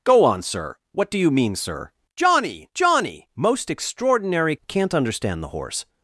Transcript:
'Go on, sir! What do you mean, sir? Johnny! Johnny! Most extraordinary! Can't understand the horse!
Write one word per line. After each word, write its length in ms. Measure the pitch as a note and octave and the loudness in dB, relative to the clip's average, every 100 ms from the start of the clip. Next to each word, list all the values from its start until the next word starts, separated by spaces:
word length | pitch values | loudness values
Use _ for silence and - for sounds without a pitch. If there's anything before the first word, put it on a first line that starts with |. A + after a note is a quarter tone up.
'Go 200 | - B3+ | 6 6
on, 180 | C#3+ F#2 | 6 2
sir! 360 | - F#2+ D#2 - _ | -4 -8 -8 -12 _
What 180 | - G3 | -4 -2
do 80 | G3+ | 2
you 100 | F3 | 2
mean, 260 | C3+ A2+ | 4 0
sir? 360 | F#2+ - D2 - _ _ | -2 -6 -8 -12 _ _
Johnny! 540 | - F4+ E4+ F#3+ F#2 - | 0 2 2 0 -10 -14
Johnny! 540 | - F4 D#4 D#3 D#2 _ | -2 2 2 0 -8 _
Most 340 | - C3 B3+ - | -2 0 0 -4
extraordinary! 840 | D#3 - - B3+ B3 G3 F3 D#3+ D3+ - | -8 -8 -4 0 0 0 -2 -2 -4 -4
Can't 260 | G3 F#3+ | -2 0
understand 480 | E3 A#2+ G#2+ G#2 E2+ | 0 0 -2 -4 -4
the 80 | D2 | -6
horse! 380 | D#2+ B1+ - - _ | -8 -8 -10 -12 _